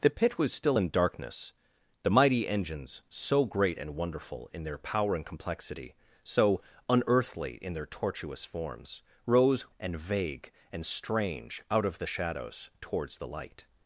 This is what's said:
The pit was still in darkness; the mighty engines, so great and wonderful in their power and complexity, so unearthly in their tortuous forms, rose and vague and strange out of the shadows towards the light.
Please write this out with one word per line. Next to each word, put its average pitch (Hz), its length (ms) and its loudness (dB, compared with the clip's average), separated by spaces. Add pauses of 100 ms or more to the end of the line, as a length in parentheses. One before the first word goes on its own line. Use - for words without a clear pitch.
The 147 80 6
pit 226 300 2
was 147 120 2
still 135 280 2
in 90 140 2
darkness; - 600 0 (520)
the 95 60 4
mighty 127 380 6
engines, 80 640 -4
so - 340 2
great 98 340 0
and 76 200 -8
wonderful 78 560 -6
in 82 100 -8
their 76 140 -6
power 104 360 0
and 80 120 -2
complexity, - 680 -8 (300)
so 104 380 4 (260)
unearthly 120 680 2
in 90 160 -8
their 78 120 -4
tortuous - 600 -6
forms, 65 560 -8 (240)
rose 127 400 6 (140)
and 87 180 -4
vague 85 540 -4 (180)
and 82 160 -4
strange 90 840 -2
out 107 160 2
of 90 120 -2
the 87 80 -4
shadows 76 680 -6 (100)
towards - 380 -4
the 65 80 -8
light. 73 360 -12 (220)